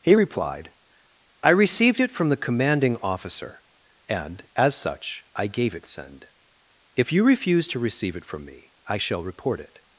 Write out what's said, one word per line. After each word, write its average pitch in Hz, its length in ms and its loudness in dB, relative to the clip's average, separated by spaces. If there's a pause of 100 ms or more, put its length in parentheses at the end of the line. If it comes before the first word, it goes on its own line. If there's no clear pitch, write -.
He 175 140 8
replied: 80 580 0 (720)
I 147 60 6
received 208 500 4
it 254 120 2
from 160 180 0
the 139 80 2
Commanding 131 640 2
Officer, - 580 -6 (460)
and, 85 360 -6 (120)
as 135 200 2
such, - 480 -8 (120)
I 101 120 -2
gave 104 280 -2
it; - 100 -14
send, 69 420 -14 (680)
if 123 160 0
you 190 120 2
refuse 180 460 2
to 127 100 -6
receive 101 360 -4
it 87 100 -12
from 73 200 -12
me;, 67 280 -20 (140)
I 104 100 -4
shall 90 260 -4
report 92 360 -6
it.' - 200 -20 (180)